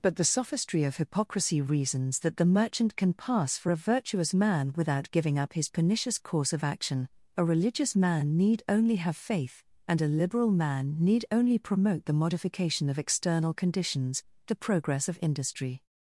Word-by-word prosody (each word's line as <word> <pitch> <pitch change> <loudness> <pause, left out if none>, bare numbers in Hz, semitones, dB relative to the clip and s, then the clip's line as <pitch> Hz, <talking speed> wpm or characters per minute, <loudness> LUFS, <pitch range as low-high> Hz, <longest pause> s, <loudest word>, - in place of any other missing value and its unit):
But 190 -4 +2
the 175 - 0
sophistry 235 - +1
of 140 -1 -2
hypocrisy 185 -2 0
reasons 135 -2 0
that 165 - -2
the 170 - +3
merchant 215 +4 +3
can 185 -3 +2
pass 170 - -1
for 175 - -1
a 175 - +2
virtuous 205 - 0
man 185 -9 +2
without 150 -3 -1
giving 160 -4 +1
up 140 +4 -3
his 155 -2 -1
pernicious 215 +7 +1
course 150 -6 -1
of 160 -1 -3
action; 135 -2 -2 0.3
a 175 - +2
religious 210 - +1
man 165 -5 +2
need 210 +4 +3
only 225 +3 +4
have 175 -4 -2
faith 150 - -5 0.2
and 165 -1 +1
a 155 - +2
liberal 180 +9 +1
man 145 -4 0
need 220 +7 +3
only 240 +1 +4
promote 200 -4 0
the 150 - -2
modification 170 -1 0
of 140 - -3
external 165 +1 +1
conditions 160 -8 -2 0.2
the 225 - -1
progress 155 -8 -1
of 175 -1 -5
industry. 135 -4 -3
170 Hz, 170 wpm, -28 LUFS, 150-200 Hz, 0.3 s, only